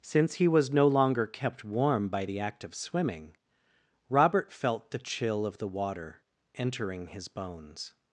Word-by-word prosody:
Since 155 0 +2
he 180 - +4
was 155 -5 +4
no 145 0 +6
longer 130 -4 +4
kept 130 +3 -6
warm 110 0 +1
by 95 0 -3
the 100 +1 -5
act 105 0 -6
of - - -13
swimming 90 - -4 0.7
Robert - - +4
felt - - -3
the - - -5
chill 105 -2 -2
of 105 - -6
the 105 - -5
water 95 -5 -6 0.3
entering 105 -8 -5
his 95 -4 -11
bones. 85 -6 -11
105 Hz, 160 wpm, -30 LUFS, 95-135 Hz, 0.7 s, no